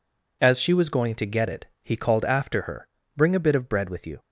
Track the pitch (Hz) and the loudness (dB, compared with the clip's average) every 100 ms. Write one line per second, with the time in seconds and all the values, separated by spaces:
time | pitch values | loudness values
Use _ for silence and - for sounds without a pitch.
0 | _ _ _ _ 127 127 - 180 160 131 | _ _ _ _ 4 4 2 2 2 0
1 | 120 110 104 110 113 - - _ - 113 | -2 -4 -4 -2 -2 -4 -14 _ -6 -2
2 | - 113 107 135 - 107 87 73 - _ | 2 2 2 -2 -2 -6 -4 -12 -14 _
3 | _ - 160 185 160 139 127 101 95 90 | _ 0 2 2 0 0 -2 -4 -4 -8
4 | 82 69 _ | -10 -14 _